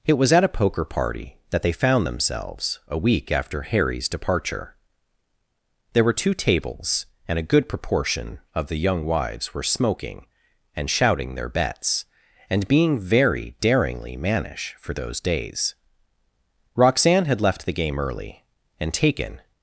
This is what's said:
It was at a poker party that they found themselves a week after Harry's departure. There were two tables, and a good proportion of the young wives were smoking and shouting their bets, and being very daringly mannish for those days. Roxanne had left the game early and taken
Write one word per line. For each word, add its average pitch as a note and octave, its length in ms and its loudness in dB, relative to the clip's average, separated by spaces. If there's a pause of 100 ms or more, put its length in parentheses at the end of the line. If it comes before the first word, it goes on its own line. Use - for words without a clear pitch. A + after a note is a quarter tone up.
It D#3 80 4
was C3 200 4
at F3 100 6
a F#3 60 0
poker G2 340 0
party A#1 540 -4 (140)
that - 100 0
they F2 100 2
found B2+ 360 2
themselves A#1+ 800 -6
a D#2 100 -4
week F2+ 340 2
after C#2+ 320 -2
Harry's C2 460 0
departure. - 680 -4 (1160)
There A#2 120 6
were A#2 80 4
two - 200 0
tables, D2 720 -2 (220)
and E2+ 100 0
a E2 120 -4
good D3 180 4
proportion A#1+ 720 -4 (160)
of D#2 120 -2
the E2 100 -4
young E2+ 280 0
wives C#2+ 480 -2
were C#2 100 -6
smoking C2+ 600 -2 (500)
and D2 140 -4
shouting C#2 460 0
their B1 140 -6
bets, - 560 -4 (440)
and G2 180 0
being D3+ 320 4
very F2+ 640 0
daringly B1+ 540 0
mannish E2 640 -4
for - 140 -8
those B1+ 260 -6
days. A#1+ 560 -4 (1000)
Roxanne E3+ 500 4
had B2 160 0
left G2 240 0
the F2 80 -2
game D2 260 -2
early A1 460 -6 (340)
and D#2 140 -4
taken - 480 -2 (220)